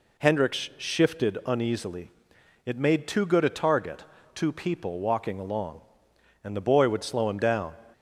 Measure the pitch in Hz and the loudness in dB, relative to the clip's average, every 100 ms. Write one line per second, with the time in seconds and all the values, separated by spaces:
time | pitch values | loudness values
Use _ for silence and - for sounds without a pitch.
0 | _ _ 147 156 131 - - - - - | _ _ 2 4 2 0 -10 -10 -8 2
1 | 160 - 113 101 - 120 117 117 98 87 | 2 4 -2 -2 -4 -2 0 -2 -6 -10
2 | 85 _ _ _ _ _ - 120 143 156 | -14 _ _ _ _ _ -8 0 2 2
3 | 147 208 190 170 147 - 160 147 92 73 | 0 -2 2 2 2 0 2 2 -2 -14
4 | - - _ - 160 143 180 170 98 87 | -18 -20 _ -4 -4 -2 -6 -4 -6 -4
5 | 104 113 113 95 95 107 90 78 _ _ | -2 -2 -2 -8 -4 -4 -6 -10 _ _
6 | _ _ _ _ 104 101 98 143 131 107 | _ _ _ _ -8 -4 4 4 4 2
7 | - 123 110 101 117 113 85 80 - _ | -2 -2 -2 0 0 0 -4 -12 -20 _